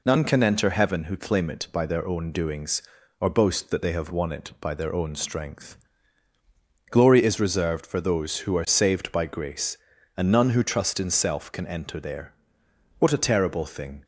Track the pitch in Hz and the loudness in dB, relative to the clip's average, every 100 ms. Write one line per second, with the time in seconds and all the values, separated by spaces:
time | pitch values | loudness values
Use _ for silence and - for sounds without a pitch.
0 | - 160 147 131 110 104 101 101 101 87 | 4 2 4 4 4 4 2 2 2 2
1 | 80 95 - 101 82 - - 82 80 85 | -4 -8 0 0 0 -6 -6 -4 -2 -2
2 | 85 87 82 80 80 76 76 - - _ | -2 -4 -4 -4 -4 -6 -6 -8 -8 _
3 | _ _ 95 113 101 - - 82 90 85 | _ _ 0 4 2 2 -4 -2 -2 -4
4 | 78 87 85 73 - - 80 76 80 90 | -4 -4 -4 -4 -10 -10 -8 -6 -4 -4
5 | 80 73 - 87 73 - - - _ _ | -4 -6 -6 -6 -10 -14 -20 -20 _ _
6 | _ _ _ _ _ _ _ _ _ 117 | _ _ _ _ _ _ _ _ _ 6
7 | 127 127 110 101 101 92 85 82 - 92 | 8 8 6 2 0 0 0 -2 -4 -4
8 | 87 82 78 - - 90 82 - 101 92 | 0 -2 -2 -6 -2 -2 0 2 2 2
9 | - 85 82 - 71 71 - - _ _ | -2 -4 -4 -6 -8 -6 -8 -10 _ _
10 | _ - 92 113 123 120 117 - 95 - | _ -2 4 4 4 2 0 -2 -2 -4
11 | 90 - 92 76 - - 90 85 76 82 | -2 0 0 -2 -6 -10 -8 -8 -8 -8
12 | 73 71 78 _ _ _ _ _ _ _ | -8 -10 -12 _ _ _ _ _ _ _
13 | - 143 - 107 92 85 76 - 69 71 | 2 2 2 2 2 -2 -6 -10 -12 -12